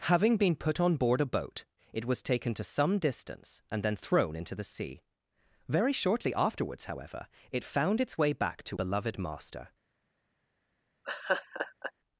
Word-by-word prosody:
Having 205 +7 +5
been 190 -5 +4
put 155 +3 -2
on 175 -2 +4
board 125 +1 +3
a 145 - +1
boat, - - -4 0.3
it 110 +1 -4
was 125 0 +3
taken 120 -2 0
to 110 - -3
some 145 - +4
distance 150 - -1
and 105 -1 -3
then 105 -1 +1
thrown 80 -5 +1
into 80 +1 -6
the - - -6
sea. - - +2 0.6
Very 210 - +2
shortly 220 -2 +2
afterwards, - - -1
however, - - -9 0.2
it - - -2
found 220 +5 +1
its 260 - -1
way 150 -2 +3
back - - -3
to 100 - -5
beloved 100 +4 -2
master. 75 -6 -5
140 Hz, 155 wpm, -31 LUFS, 110-180 Hz, 0.6 s, Having